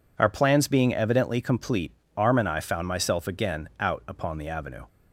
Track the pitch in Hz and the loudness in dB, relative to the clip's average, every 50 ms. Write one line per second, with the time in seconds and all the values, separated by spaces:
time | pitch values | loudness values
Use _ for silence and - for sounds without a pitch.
0 | _ _ _ - 110 101 - - 139 139 143 147 139 - 135 131 127 127 98 - | _ _ _ 2 2 2 4 2 4 4 6 4 4 4 2 4 4 4 2 0
1 | 107 107 120 127 123 - - 123 - - 127 110 - - 127 95 80 71 - _ | 0 2 2 2 2 0 -2 -4 0 0 -2 -2 0 -2 -2 -2 -2 -4 -10 _
2 | _ _ _ - 104 117 127 127 107 90 78 78 - - - 85 87 90 90 90 | _ _ _ 2 2 4 4 4 2 0 -2 -4 -4 -4 -4 -4 -2 -4 -2 -2
3 | - - 98 87 - 101 90 - 110 98 80 78 78 - _ - 104 95 82 - | 0 0 -2 -2 -2 -6 -4 -2 -2 -2 -2 -4 -8 -12 _ -2 -2 -2 -2 -2
4 | - - 90 - - 87 78 78 73 76 80 80 71 69 62 55 - _ _ _ | -8 -16 -10 -8 -6 -6 -6 -6 -6 -6 -6 -6 -8 -8 -12 -14 -16 _ _ _
5 | _ _ | _ _